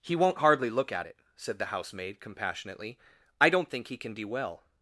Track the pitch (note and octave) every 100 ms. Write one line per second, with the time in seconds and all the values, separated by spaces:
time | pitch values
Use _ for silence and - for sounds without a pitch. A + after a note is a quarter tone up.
0 | - E3+ F#3 F3+ D3+ D3 B2 A#2 C3 F#2
1 | E2 - _ _ - G2+ G2+ G2 E2+ F#2+
2 | F#2 G2 A2+ F#2+ G2 E2+ - F#2+ G#2+ B2
3 | _ _ _ _ D#3 F#3 D#3+ B2+ A#2 B2
4 | A#2 G#2+ G#2 B2 A2+ E2 _ _